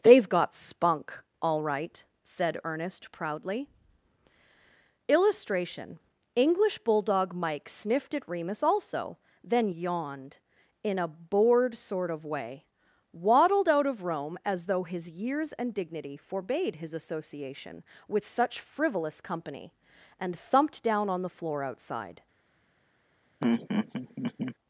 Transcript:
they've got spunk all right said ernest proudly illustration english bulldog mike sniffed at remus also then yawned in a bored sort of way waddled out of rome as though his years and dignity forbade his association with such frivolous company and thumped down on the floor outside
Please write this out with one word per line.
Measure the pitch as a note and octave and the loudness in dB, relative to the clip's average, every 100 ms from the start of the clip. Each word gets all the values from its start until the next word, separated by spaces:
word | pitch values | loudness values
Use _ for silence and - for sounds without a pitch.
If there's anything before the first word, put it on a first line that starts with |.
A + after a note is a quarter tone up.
they've | A3 B3+ F#3+ | 12 10 10
got | F3+ D3 | 0 0
spunk | - - - F3 D#3 - - _ _ | -2 -8 0 2 2 -4 -18 _ _
all | E3 D#3 | 0 0
right | D3+ C#3+ E3+ - - _ | -2 -4 -6 -12 -20 _
said | - - E3+ D#3+ | -16 -4 -2 -2
ernest | E3 D#3+ F3 - - | -8 -6 -6 -8 -14
proudly | - D#3+ D3+ F#3 G#3+ C#4+ _ _ _ _ _ _ _ _ _ _ _ _ _ - | -8 -6 -6 -6 -8 -8 _ _ _ _ _ _ _ _ _ _ _ _ _ 2
illustration | D4+ G4+ - - F#3+ F3+ - F#2+ D#3 _ _ _ | 4 4 2 -4 -4 -2 -8 -14 -16 _ _ _
english | - C#4+ F4 G#4+ - | 0 2 4 0 0
bulldog | - G#3+ G3+ F#3+ F#3 | 0 2 2 0 0
mike | F3+ E3+ D3+ - | -2 -4 -4 -8
sniffed | - G#3 C4 - | -10 -2 -2 -2
at | D4 - | -8 -6
remus | F3 E3 G#3 | -6 -6 0
also | D4+ G4+ - C#3 F2+ - _ _ | 0 0 -2 -6 -6 -12 _ _
then | F3+ A#3+ G#3+ | -2 0 0
yawned | E3 F3+ F3 D3 C#3 C3+ - _ _ _ _ | -2 -4 -4 -6 -10 -16 -20 _ _ _ _
in | G#3+ F#3+ | -4 -2
a | E3+ | -4
bored | D#3 E3+ G3+ A3+ A#3+ B3 A3+ | -6 0 4 6 6 4 -2
sort | - F#3+ F3+ | -6 -4 -2
of | D#3+ | -4
way | D#3 D3 A#2 C3+ _ _ _ _ _ | -4 -6 -6 -10 _ _ _ _ _
waddled | E3 F#3 B3 F4 G4+ E4 | -4 4 6 6 6 4
out | D4 C#4 | 4 2
of | A3+ | -2
rome | F3+ D#3 C#3+ F3 G#3+ | -4 -2 -4 -4 -2
as | F#3 E3+ | -2 0
though | F#3 | -2
his | E3+ F3+ E3+ | -2 -8 -8
years | E3 A#3 C#4+ D#4 | -8 -4 -4 -4
and | - B3 | -4 -4
dignity | G3+ E3 E3 C#3+ C#3+ | -4 -6 -8 -10 -12
forbade | _ F#3+ F#3 C#4+ F4 D#3 | _ -8 -4 -2 -2 -4
his | D#3+ | -8
association | D#3+ - D#3+ D#3 D3 C3+ C#3 - E2 - - - | -8 -6 -6 -8 -10 -10 -10 -14 -16 -18 -20 -4
with | G#3 - | -4 -2
such | - A#3+ - | -2 -2 -2
frivolous | - - D4+ F#3+ D#3 - | -12 -2 0 0 -4 -8
company | - E3 E3 C3+ B2 _ _ - - _ | -8 -8 -6 -12 -16 _ _ -20 -20 _
and | F#3+ E3+ | -6 -6
thumped | - C4 D4+ - | 2 4 4 -2
down | A3+ G#3+ G#3 | -2 0 0
on | F#3 | -2
the | F#3 - | -4 -6
floor | E3 D3 | -4 -2
outside | C#3 A2+ - B2 F#2+ F2+ _ _ _ _ _ _ _ _ _ _ _ _ A#2+ A#2 - - - B2+ B2+ - B2 - B3 - | -4 -6 -8 -8 -8 -14 _ _ _ _ _ _ _ _ _ _ _ _ 0 0 0 -2 -2 -8 -10 -8 -8 -6 -8 -8